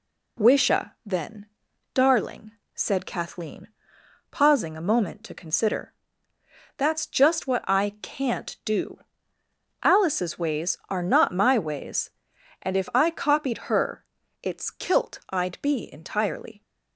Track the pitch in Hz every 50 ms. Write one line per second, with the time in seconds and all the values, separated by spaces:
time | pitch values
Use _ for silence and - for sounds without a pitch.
0 | _ _ _ _ _ _ _ - 202 233 277 262 - - 165 - - - _ _
1 | _ 208 190 175 147 - - 208 202 _ _ _ _ _ _ _ _ _ _ 269
2 | 254 269 262 220 160 - - - - 214 _ _ _ _ _ - - - 202 185
3 | 175 - - 175 170 - - - 170 151 - - - - _ _ _ _ _ _
4 | _ _ _ _ _ _ - - 285 302 294 247 196 160 156 156 165 180 226 240
5 | 208 165 - - - - 180 - - 160 - - 233 208 151 98 - - _ _
6 | _ _ _ _ _ _ _ _ _ _ _ - - _ _ - 262 311 311 -
7 | - - - - 269 311 339 - - 269 254 - - - 196 196 202 208 208 _
8 | - - - - 269 262 190 147 - - - _ _ - 214 196 - - - _
9 | - _ _ _ _ _ _ _ _ _ _ _ _ _ _ _ - - 240 427
10 | 403 311 - - 180 165 - - 170 160 151 151 165 180 - _ _ _ 196 180
11 | 175 180 226 302 320 - - 180 208 247 269 220 151 156 151 139 - - - -
12 | - - _ _ _ _ _ _ _ - - _ - 190 185 190 185 - - 247
13 | 311 339 330 - - 294 285 302 - 262 233 - - - 226 190 131 - - -
14 | _ _ _ _ _ _ _ _ - 190 - - - - - _ - - 370 285
15 | - - - - _ - - 185 180 185 180 _ - 285 294 226 165 - - 156
16 | 160 - - 208 220 180 143 - - - - - _ _ _ _ _ _ _